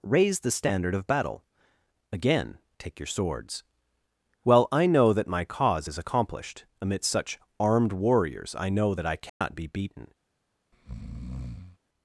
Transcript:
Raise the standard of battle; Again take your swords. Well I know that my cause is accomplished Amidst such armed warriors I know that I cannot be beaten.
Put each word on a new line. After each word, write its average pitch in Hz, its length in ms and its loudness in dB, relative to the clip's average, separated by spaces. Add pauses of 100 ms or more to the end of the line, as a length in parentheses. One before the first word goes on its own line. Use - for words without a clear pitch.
Raise 185 360 2
the 123 120 -2
standard 92 440 0
of 95 120 -4
battle; 104 360 -2 (680)
Again 101 460 0 (220)
take - 200 -12
your 71 80 -10
swords. 69 560 -4 (800)
Well 120 280 8
I 160 160 2
know 131 260 8
that 104 140 0
my 87 180 -2
cause 90 420 0
is 76 120 -8
accomplished - 680 -4 (160)
Amidst 98 280 -2
such - 300 -4 (200)
armed 110 320 4
warriors 92 640 0
I 95 120 -4
know 101 260 2
that 85 140 -4
I 80 100 -2
cannot - 380 -8
be 82 120 -8
beaten. 98 420 -10 (2000)